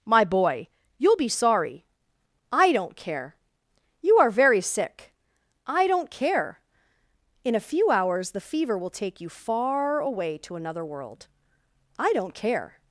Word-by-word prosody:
"My 225 0 +6
boy, 190 -3 0 0.3
you'll 380 - +5
be 280 - -2
sorry." 230 0 +1 0.7
"I 370 -1 +6
don't - - -2
care." - - -9 0.7
"You 425 +7 +6
are 240 - +6
very 255 -2 +6
sick." - - -4 0.5
"I 370 +1 +2
don't 360 -6 0
care." 305 +8 -2 0.8
"In 245 -3 0
a - - +2
few 335 - 0
hours 185 -1 +1
the 200 - -8
fever 310 - -3
will 180 0 -7
take 190 -1 -8
you 170 - -11
far 270 - -2
away 190 - -4
to 175 - -13
another 165 0 -8
world." 145 -3 -13 0.7
"I - - +2
don't - - -4
care." - - -4
225 Hz, 150 wpm, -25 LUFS, 185-290 Hz, 0.8 s, My